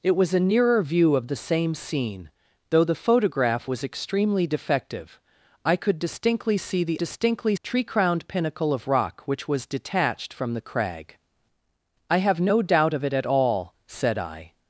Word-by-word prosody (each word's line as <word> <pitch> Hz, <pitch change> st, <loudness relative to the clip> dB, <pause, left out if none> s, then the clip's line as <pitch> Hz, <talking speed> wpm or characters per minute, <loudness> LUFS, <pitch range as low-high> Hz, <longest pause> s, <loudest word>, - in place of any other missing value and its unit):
It 185 Hz, 0 st, +3 dB
was 185 Hz, -1 st, +2 dB
a 185 Hz, -, +4 dB
nearer 230 Hz, +5 st, +4 dB
view 165 Hz, -2 st, +4 dB
of 125 Hz, -3 st, -1 dB
the 140 Hz, -, -3 dB
same 165 Hz, +6 st, -1 dB
scene, 110 Hz, -, -5 dB, 0.4 s
though 160 Hz, 0 st, +6 dB
the 165 Hz, 0 st, 0 dB
photograph 140 Hz, -, +2 dB
was 130 Hz, 0 st, -4 dB
extremely 195 Hz, +5 st, 0 dB
defective. 150 Hz, -3 st, -3 dB, 0.5 s
I 165 Hz, -, +4 dB
could 185 Hz, -1 st, -1 dB
distinctly 220 Hz, +5 st, 0 dB
see 180 Hz, -2 st, -2 dB
the 165 Hz, 0 st, -3 dB
distinctly, 225 Hz, +4 st, 0 dB
tree 250 Hz, +1 st, -1 dB
crowned 180 Hz, -7 st, 0 dB
pinnacle 160 Hz, -4 st, -2 dB
of 130 Hz, -4 st, -4 dB
rock 135 Hz, -1 st, 0 dB
which 140 Hz, +2 st, -4 dB
was 140 Hz, -4 st, -2 dB
detached 155 Hz, +4 st, -2 dB
from 125 Hz, -3 st, -5 dB
the 115 Hz, -, -4 dB
crag. 90 Hz, -, -5 dB, 0.9 s
"I 175 Hz, +2 st, +4 dB
have 195 Hz, -2 st, +2 dB
no 200 Hz, +5 st, +3 dB
doubt 160 Hz, -3 st, +4 dB
of 145 Hz, -2 st, -3 dB
it 140 Hz, -1 st, -2 dB
at 135 Hz, -1 st, 0 dB
all," 120 Hz, -10 st, +1 dB
said -, -, -2 dB
I. 80 Hz, -1 st, -8 dB
160 Hz, 170 wpm, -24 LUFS, 135-190 Hz, 0.9 s, though